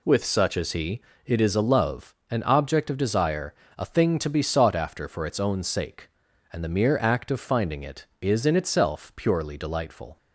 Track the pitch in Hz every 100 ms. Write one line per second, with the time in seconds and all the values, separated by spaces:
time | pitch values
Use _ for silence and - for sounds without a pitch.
0 | - 135 - - 92 95 82 85 80 107
1 | _ _ - 117 107 104 110 131 76 64
2 | - _ _ 117 - 139 143 156 - 135
3 | 131 101 82 76 71 _ _ - - -
4 | 165 165 160 147 139 143 117 85 78 -
5 | 73 - 78 - 101 98 87 - 78 -
6 | - _ _ _ _ 85 82 90 120 151
7 | 113 120 - 131 - 123 92 73 69 -
8 | - _ 95 110 139 175 180 180 90 73
9 | - - - 87 76 73 76 82 82 -
10 | 62 - _